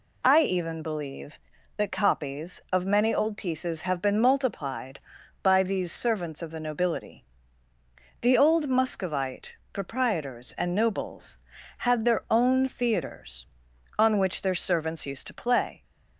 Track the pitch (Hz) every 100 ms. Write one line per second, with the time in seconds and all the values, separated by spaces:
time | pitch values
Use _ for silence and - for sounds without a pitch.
0 | _ _ - 302 302 180 165 165 156 156
1 | 143 139 139 - _ _ _ - 208 -
2 | 202 156 143 139 175 - _ 185 185 202
3 | 220 220 220 208 190 156 175 165 185 180
4 | 202 208 240 269 262 - 240 123 131 139
5 | - - - _ 190 190 185 190 175 -
6 | 240 214 170 156 160 160 156 151 180 143
7 | 104 - _ _ _ _ _ _ _ _
8 | - _ 240 247 294 330 285 254 254 -
9 | 175 143 135 127 - - _ - 185 247
10 | 247 180 139 123 127 - 175 185 226 156
11 | 104 95 - - _ - - - 240 240
12 | 220 226 - 226 247 262 262 - 240 208
13 | 135 - - - - _ _ _ - -
14 | 220 208 190 - 196 180 - 170 156 165
15 | 143 139 - - 240 233 113 - _ _
16 | _